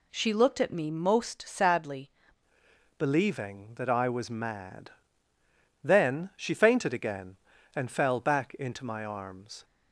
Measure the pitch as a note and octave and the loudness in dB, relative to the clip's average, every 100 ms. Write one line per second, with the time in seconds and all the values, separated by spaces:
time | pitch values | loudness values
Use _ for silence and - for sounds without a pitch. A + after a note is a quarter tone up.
0 | _ - A3+ G#3 C4 C4+ B3 E3+ D#3 D#3+ | _ -4 -2 4 4 4 -2 -2 -4 0
1 | F3+ A3+ - - - - F#3+ E3+ D3+ C#3 | 2 2 2 -12 -14 2 4 4 0 -12
2 | C#3 _ _ _ _ _ _ _ _ _ | -14 _ _ _ _ _ _ _ _ _
3 | D3 D#3 G#3 C3+ G2+ G2 G#2 A#2 B2 A#2+ | 2 4 2 -2 -8 -10 -16 -6 0 2
4 | B2+ A#2+ A2+ A2+ A2+ G#2 F#2 - - - | 2 -2 -6 -6 -6 -8 -12 -16 -20 -20
5 | _ _ _ _ _ _ _ _ C#3 G3 | _ _ _ _ _ _ _ _ 4 4
6 | C#3+ C#3+ F#3 - - D#3 A3 B3 D#3+ B2+ | 6 0 -8 -10 -6 4 4 4 0 -4
7 | A#2 G2 F#2 F#2+ _ _ _ - B2 - | -4 -4 -10 -18 _ _ _ -6 -4 0
8 | C#3 B2 D3+ C#3+ A#2+ - C3 A#2 B2+ A2 | 2 2 0 0 -2 -8 -8 -8 -8 -8
9 | G#2+ G2+ F#2+ F#2+ G#2 - _ _ _ | -6 -8 -10 -14 -18 -20 _ _ _